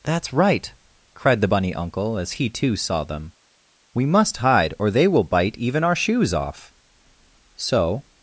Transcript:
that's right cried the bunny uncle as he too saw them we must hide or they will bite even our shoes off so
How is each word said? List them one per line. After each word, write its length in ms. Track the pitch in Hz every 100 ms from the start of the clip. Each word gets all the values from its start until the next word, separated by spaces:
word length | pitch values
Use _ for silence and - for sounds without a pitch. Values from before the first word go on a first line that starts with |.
that's 300 | - 165 -
right 400 | 131 196 120 - _ _ _ _
cried 280 | - 139 117
the 60 |
bunny 300 | 98 98 92
uncle 440 | - 85 92 107 110
as 200 | 87 -
he 100 | 123
too 280 | - 139 98
saw 260 | - 82
them 300 | 76 76 78 _ _ _ _ _ _
we 120 | 120 139
must 300 | 196 214 -
hide 360 | 127 120 80 -
or 140 | 104
they 160 | 104 185
will 160 | 156
bite 320 | 85 87 95 -
even 260 | 123 143
our 140 | 170 175
shoes 360 | - 240 147
off 400 | 85 71 - - _ _ _ _ _ _ _ _ -
so 480 | - 123 82 117 - _